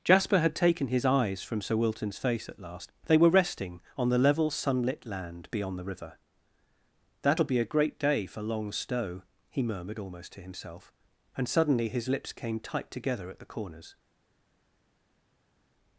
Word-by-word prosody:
Jasper 190 +1 +6
had 165 -1 +2
taken 170 -5 +3
his 125 +1 0
eyes 125 -8 +2
from 110 -3 -4
Sir 110 +3 -1
Wilton's 110 -2 -1
face 120 -3 -2
at - - -13
last; - - -11
they 160 - +7
were 170 +1 +8
resting 100 - +2 0.2
on 125 -1 +2
the 125 - +3
level 145 +4 +4
sunlit 130 -4 -1
land 85 -5 -8
beyond 95 -4 -3
the 90 - -7
river. 95 -1 -9 1.0
"That'll 155 +4 +3
be 130 -4 +1
a 115 -2 -2
great 150 0 +1
day 145 -8 +2
for 105 - -10
Long 110 -1 -3
Stow," 100 -6 -3 0.3
he 135 - -1
murmured 110 -2 -4
almost 90 -3 -10
to 100 - -13
himself; 95 0 -12 0.5
and 125 -2 -1
suddenly 140 -8 +3
his 120 +1 -4
lips 135 +1 -2
came 115 -2 -5
tight - - -6
together 125 -7 -4
at 95 - -13
the - - -16
corners. 85 -7 -10
120 Hz, 170 wpm, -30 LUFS, 100-140 Hz, 1.0 s, were